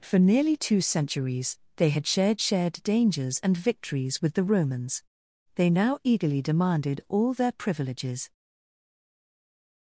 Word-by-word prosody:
For 200 - 0
nearly 270 +12 +5
two 220 - +1
centuries 135 -6 -2 0.2
they 165 -4 +3
had 150 0 -3
shared 200 +4 +2
shared 175 -4 0
dangers 190 - +1
and 190 -2 +1
victories 145 - -3
with 160 -2 -1
the 195 - +1
Romans; 135 -11 -1 0.5
they 175 -1 +3
now 225 +12 +2
eagerly 175 - +1
demanded 155 -2 0
all 220 +6 +1
their 250 -1 0
privileges. 130 - -5
175 Hz, 125 wpm, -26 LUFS, 140-210 Hz, 0.5 s, nearly